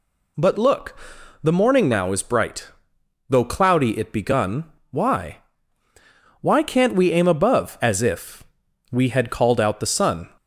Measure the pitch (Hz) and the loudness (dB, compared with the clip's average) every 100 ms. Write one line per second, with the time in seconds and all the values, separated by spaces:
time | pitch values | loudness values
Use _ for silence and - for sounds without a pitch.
0 | _ _ _ - 180 202 247 - - - | _ _ _ -2 0 2 0 0 -6 -20
1 | - - - _ 151 175 226 269 165 107 | -20 -20 -20 _ 0 2 4 4 2 0
2 | 92 98 - 120 85 - - _ _ _ | 0 -4 -2 -2 -2 -6 -18 _ _ _
3 | _ _ _ 127 120 - 190 170 123 107 | _ _ _ 0 0 0 2 4 2 -2
4 | 104 110 - 135 92 120 165 _ _ 131 | -4 -6 -2 -2 -2 -4 -10 _ _ -4
5 | 233 117 82 - _ _ _ _ _ _ | -2 -4 -8 -18 _ _ _ _ _ _
6 | _ _ _ _ 160 262 320 254 254 196 | _ _ _ _ 0 0 0 0 2 2
7 | 185 170 180 156 208 233 87 - 120 95 | 2 2 2 2 2 2 -2 -4 -2 0
8 | 117 82 - - - _ _ _ _ 120 | -2 -2 -10 -20 -20 _ _ _ _ -2
9 | 131 131 120 - 120 117 107 - 110 - | 0 0 -2 0 0 2 0 -2 -6 -2
10 | 190 85 - _ | -2 -2 -10 _